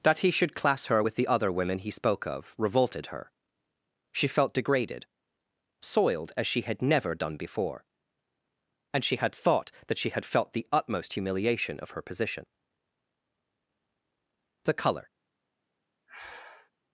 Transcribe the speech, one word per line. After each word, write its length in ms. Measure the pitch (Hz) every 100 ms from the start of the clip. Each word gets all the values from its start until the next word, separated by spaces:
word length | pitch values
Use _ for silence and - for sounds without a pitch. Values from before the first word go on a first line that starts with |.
That 160 | - 160
he 120 | 185
should 240 | - 170
class 320 | - 147 135 -
her 160 | 113
with 140 | 107 -
the 100 | 123
other 240 | 117 104
women 280 | 90 90 95
he 120 | 104
spoke 340 | - 113 101
of 300 | 87 69 - -
revolted 500 | 107 117 123 80 71
her, 260 | 71 - _ _ _ _ _ _ _ _
she 160 | - 139
felt 240 | - 139
degraded, 540 | - 120 135 113 - - _ _ _ _ _ _ _
soiled 500 | - - 170 85 85 -
as 100 | 113
she 140 | 123
had 200 | 113 107
never 340 | 127 151 90
done 220 | 82 78 76
before, 480 | 85 - 92 62 _ _ _ _ _ _ _ _ _ _ _
and 100 | 135
she 140 | - 127
had 180 | 113
thought 380 | - 180 123 - - -
that 100 | -
she 120 | 113
had 140 | -
felt 300 | - 123 -
the 140 | 117 -
utmost 420 | 147 - 98 -
humiliation 680 | - 95 95 110 117 - 76
of 120 | -
her 100 | 80
position. 440 | - 92 110 - - _ _ _ _ _ _ _ _ _ _ _ _ _ _ _ _ _ _ _ _ _
The 100 | -
colour 360 | - 139 82 - _ _ _ _ _ _ _ _ _ _ - - - - - _ _ _